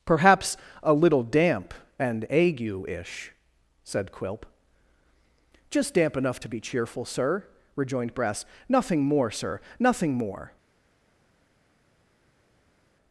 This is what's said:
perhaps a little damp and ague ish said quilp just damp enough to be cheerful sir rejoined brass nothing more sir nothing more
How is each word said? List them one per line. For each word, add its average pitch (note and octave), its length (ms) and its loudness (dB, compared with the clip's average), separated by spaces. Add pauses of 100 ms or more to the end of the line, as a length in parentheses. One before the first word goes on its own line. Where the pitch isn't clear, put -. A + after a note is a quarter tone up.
perhaps F#3 520 4 (240)
a D#3 120 2
little D3+ 300 4
damp C3 500 0 (260)
and A2+ 320 -2
ague D#3 300 2
ish F#2 760 -8 (480)
said G2+ 280 -6
quilp G2+ 360 -10 (1200)
just - 240 0
damp D#3+ 240 2
enough B2+ 240 -2
to - 100 -12
be A2 120 -8
cheerful A#2+ 420 -4
sir D3+ 400 -2 (320)
rejoined B2+ 380 -4
brass G#2+ 320 -4 (240)
nothing G3 340 2
more C#3 280 2
sir G2+ 280 -8 (200)
nothing G3 340 2
more A2 380 -6 (2500)